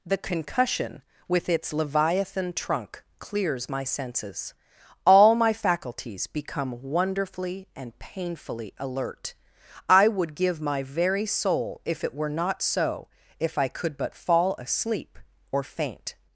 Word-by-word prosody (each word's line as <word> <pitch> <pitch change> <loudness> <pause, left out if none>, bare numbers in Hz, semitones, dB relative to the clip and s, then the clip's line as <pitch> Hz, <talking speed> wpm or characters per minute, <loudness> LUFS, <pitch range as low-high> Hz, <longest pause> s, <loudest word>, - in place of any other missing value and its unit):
The 195 +1 0
concussion 180 +8 -1 0.2
with 180 -1 +1
its 165 -2 0
leviathan 160 +5 0
trunk - - -4 0.2
clears 160 - -3
my 135 -1 -3
senses. 125 -7 -4 0.5
All 200 +4 +10
my 230 -1 +4
faculties 140 - -2
become 140 -4 -5
wonderfully 185 +4 -2
and 125 -4 -11
painfully 170 - -7
alert. 135 -1 -5 0.5
I 190 +3 +9
would 185 -8 -1
give 180 +1 0
my 145 -2 -1
very 175 +10 0
soul 200 -2 0
if 165 -1 -3
it - - -3
were 150 0 -2
not 170 +5 -2
so - - 0 0.3
if 165 -2 -1
I 135 - +3
could 160 +3 -5
but - - -4
fall 175 +2 +3
asleep 220 - -2 0.3
or - - +1
faint. - - -6
170 Hz, 130 wpm, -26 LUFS, 140-190 Hz, 0.5 s, All